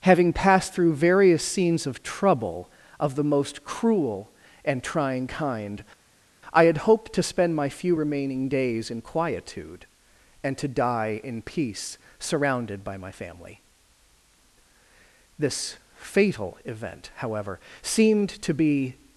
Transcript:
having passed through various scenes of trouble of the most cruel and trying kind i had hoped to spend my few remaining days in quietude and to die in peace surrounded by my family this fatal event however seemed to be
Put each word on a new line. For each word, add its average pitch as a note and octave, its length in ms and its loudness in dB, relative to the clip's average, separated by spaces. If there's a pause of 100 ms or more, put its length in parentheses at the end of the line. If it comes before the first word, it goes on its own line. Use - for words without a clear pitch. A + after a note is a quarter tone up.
having F3 300 6
passed F#3+ 400 4
through E3+ 200 4
various E3+ 520 6
scenes E3+ 400 0
of C3 180 -6
trouble A2 680 0 (300)
of C#3+ 160 -2
the D3 80 0
most C#3+ 400 0
cruel C#3 680 -2 (340)
and C3+ 180 -2
trying C3 440 -2
kind A2 580 -6 (720)
i E3 100 8
had E3 140 6
hoped A3 360 2
to F3+ 80 0
spend E3+ 340 0
my C#3+ 140 -2
few F3 260 0
remaining C#3 540 -2
days B2 420 -2
in A2+ 120 -8
quietude F#2 840 -6 (580)
and C3+ 140 -4
to D3+ 100 -6
die A2+ 560 -2
in A#2 180 -8
peace - 560 -8 (220)
surrounded B2 640 -2
by G2 140 -10
my F#2+ 140 -14
family F2+ 520 -16 (1800)
this - 380 -4 (180)
fatal D#3+ 680 -2
event A2 500 -12
however G#2 440 -6 (220)
seemed G#3+ 480 2
to - 240 -6
be C#3 440 0 (200)